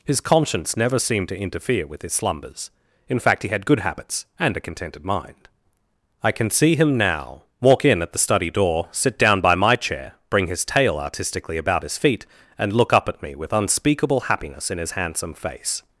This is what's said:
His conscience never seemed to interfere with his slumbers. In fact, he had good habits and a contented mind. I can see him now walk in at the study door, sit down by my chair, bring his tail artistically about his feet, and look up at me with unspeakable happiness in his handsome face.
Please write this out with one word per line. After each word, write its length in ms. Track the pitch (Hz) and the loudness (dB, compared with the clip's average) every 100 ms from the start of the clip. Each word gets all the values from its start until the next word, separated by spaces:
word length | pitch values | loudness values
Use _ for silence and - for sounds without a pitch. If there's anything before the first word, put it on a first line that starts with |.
His 180 | - 135 | -2 -4
conscience 560 | - 160 151 95 85 - | 4 2 4 -2 -4 -2
never 220 | 117 127 | 0 0
seemed 300 | - 110 90 | 0 -2 -2
to 80 | 95 | -6
interfere 500 | 98 85 - 117 73 | -6 -6 -2 -2 -4
with 140 | 76 | -10
his 120 | 85 | -6
slumbers. 580 | - 104 78 65 - - _ _ _ _ | -2 -2 -4 -10 -14 -16 _ _ _ _
In 120 | 127 | 0
fact, 240 | - 95 | 2 2
he 60 | 101 | -2
had 160 | 104 | -4
good 160 | 98 135 | 2 2
habits 440 | 95 - - - - _ | 2 -6 -10 -10 -10 _
and 180 | 160 87 | -4 -2
a 40 | |
contented 440 | - 82 90 - | -10 -10 -12 -10
mind. 420 | 82 98 - - _ _ _ _ _ _ _ _ | -4 -4 -6 -20 _ _ _ _ _ _ _ _
I 80 | 113 | -2
can 180 | - 110 | 0 -2
see 260 | - 156 | 4 4
him 220 | 156 156 127 | 4 2 4
now 460 | 101 78 64 69 _ _ | 0 0 -8 -18 _ _
walk 240 | 123 127 | 6 6
in 160 | 147 98 | 6 2
at 120 | 85 | 0
the 60 | - | -2
study 300 | - 101 87 | 0 2 0
door, 380 | 98 92 82 - | 2 2 0 -4
sit 280 | - 135 - | -2 -2 2
down 220 | 113 98 | 4 6
by 120 | 90 | 4
my 220 | 87 104 | 4 4
chair, 380 | 123 - 69 65 _ _ | 2 -2 -8 -10 _ _
bring 180 | 101 87 | -2 0
his 180 | 87 | -4
tail 320 | - 139 127 76 | -2 2 2 0
artistically 600 | 71 - 92 92 - 80 | -6 -6 -6 -8 -6 -4
about 260 | 78 87 | -2 -2
his 140 | 76 - | -4 0
feet, 280 | 151 110 - _ _ - | 0 0 -8 _ _ -4
and 160 | 107 | 0
look 200 | 113 117 | 2 4
up 140 | 113 - | 2 2
at 140 | - | -8
me 140 | 73 | -12
with 180 | 69 80 | -10 -2
unspeakable 680 | 107 98 - 147 147 147 135 | -2 0 0 0 0 0 0
happiness 500 | - 110 76 67 - | 0 -4 -4 -10 -8
in 60 | 90 | -6
his 140 | 85 | -6
handsome 420 | - 85 80 85 | -4 -4 -4 -8
face. 500 | 78 82 - - - _ _ | -8 -10 -8 -8 -8 _ _